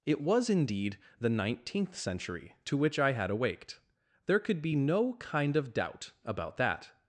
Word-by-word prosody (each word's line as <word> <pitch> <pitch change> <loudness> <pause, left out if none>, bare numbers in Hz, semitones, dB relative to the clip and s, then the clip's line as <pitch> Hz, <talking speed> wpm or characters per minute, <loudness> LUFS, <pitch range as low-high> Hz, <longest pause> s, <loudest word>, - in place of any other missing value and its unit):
It 150 0 +2
was 220 +11 +3
indeed 105 - +1 0.2
the 115 - +2
nineteenth 120 - -1
century 90 -3 -6
to - - -1
which 150 +1 +2
I 135 -1 +5
had 115 -5 -1
awaked; 100 +1 -2 0.5
there 200 +4 +5
could 215 -5 -1
be 160 0 -1
no 175 - +3
kind 150 -8 0
of 135 -7 -2
doubt - - -4
about - - -5
that. - - 0
145 Hz, 170 wpm, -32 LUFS, 115-180 Hz, 0.5 s, I